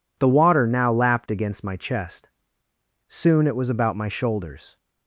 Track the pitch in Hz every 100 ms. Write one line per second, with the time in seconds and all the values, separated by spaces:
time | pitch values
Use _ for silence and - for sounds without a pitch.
0 | _ _ 131 135 170 160 117 123 123 117
1 | 123 120 - 101 104 101 104 92 - 110
2 | 90 - _ _ _ _ _ _ _ _
3 | _ - 170 160 151 117 123 113 113 95
4 | 107 - 123 107 85 67 - _ _ _